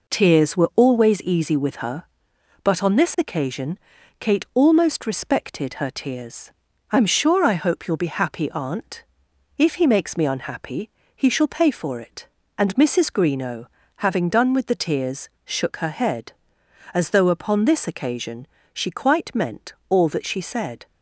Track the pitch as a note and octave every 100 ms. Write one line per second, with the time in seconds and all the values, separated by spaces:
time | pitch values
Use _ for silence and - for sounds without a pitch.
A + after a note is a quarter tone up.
0 | _ - F#3 D#3+ D3+ - E3+ - B3+ A#3
1 | A3 G#3 - F3 D#3 D3 C#3 - A#2 C#3+
2 | _ _ _ _ _ _ - F#3 G3 G3+
3 | E4+ - - E3+ C3+ B2+ C3+ F#3+ _ _
4 | _ _ - G3+ - B3 D4 D#4+ E4+ -
5 | - G3 - - - - C3+ - C3+ -
6 | C#3+ B2 A#2+ - - _ _ _ _ A#3+
7 | G#3 - D4+ F#4 D4+ F3+ F3+ E3 - D#3+
8 | E3+ - F3 - D3+ D#3 C3 F#3+ _ -
9 | _ _ _ _ _ - D#4+ - D#4+ G#3
10 | - - D3 C3 - B2 - C3 A3 _
11 | _ _ C4 - D4+ - D#4 - D3 A#2+
12 | A#2 - - _ _ - G3+ A3 D4 -
13 | E4 - E3 C3+ B2+ A#2 A#2+ _ _ _
14 | G3+ F3+ F3 A3 B3+ C4 - G#3+ - C#3
15 | C3 C#3 - _ - - - - D#3+ D3+
16 | A#3 A#2 - _ _ _ _ _ - F3+
17 | E3+ G3+ F3+ F3 - G#3 A3 D#4+ - -
18 | C3 A#2+ A#2 A#2 C3 _ _ - F#3 -
19 | C4 D#4+ - A#3 C3+ - - _ _ F#3+
20 | E3 D#3+ - F#3+ - A#3+ E3 A#2 - _